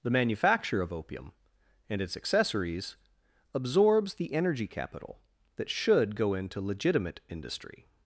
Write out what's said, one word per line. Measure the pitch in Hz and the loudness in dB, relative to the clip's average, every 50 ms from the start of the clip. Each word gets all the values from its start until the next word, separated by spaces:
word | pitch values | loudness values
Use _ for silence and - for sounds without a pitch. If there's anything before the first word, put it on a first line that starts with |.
| - | 0
The | 123 | 2
manufacture | 120 127 123 117 110 - - 190 226 - - - - 98 | 2 2 2 2 2 4 4 4 4 2 0 -2 0 0
of | 90 80 | 0 -2
opium | 85 80 78 - - 65 67 - - _ _ _ _ _ _ _ _ _ _ _ | -4 -8 -8 -8 -12 -12 -12 -14 -18 _ _ _ _ _ _ _ _ _ _ _
and | 110 98 | -4 -4
its | 98 87 - | -4 -4 -6
accessories | - - - - 208 214 - - 104 90 85 82 90 101 - - _ _ _ _ _ _ _ _ _ _ _ - | -10 -4 0 2 2 2 2 0 -2 -2 -2 -4 -6 -6 -10 -14 _ _ _ _ _ _ _ _ _ _ _ -6
absorbs | 135 127 123 131 185 208 214 220 220 208 196 - | -4 -4 2 4 6 6 6 6 4 2 0 -6
the | - 175 - 139 | -6 -6 -2 0
energy | 156 175 180 151 120 110 | 0 0 0 0 -2 -4
capital | 92 - - 65 - - 76 - - - - _ _ _ _ _ _ _ | -4 -4 -6 -6 -6 -8 -12 -12 -12 -16 -18 _ _ _ _ _ _ _
that | - - - | -8 -6 -4
should | - - - 226 214 156 113 104 107 | -4 -2 4 4 6 6 6 2 0
go | 110 110 101 98 | 0 0 2 2
into | 95 95 92 - 101 | 0 -4 -6 -6 -4
legitimate | 98 98 101 98 - 165 180 131 90 82 - - _ _ | -4 -4 -4 0 0 2 2 2 0 -2 -6 -10 _ _
industry. | 85 80 67 60 - - - - - - - _ _ _ _ | -10 -8 -8 -10 -12 -12 -12 -16 -16 -18 -20 _ _ _ _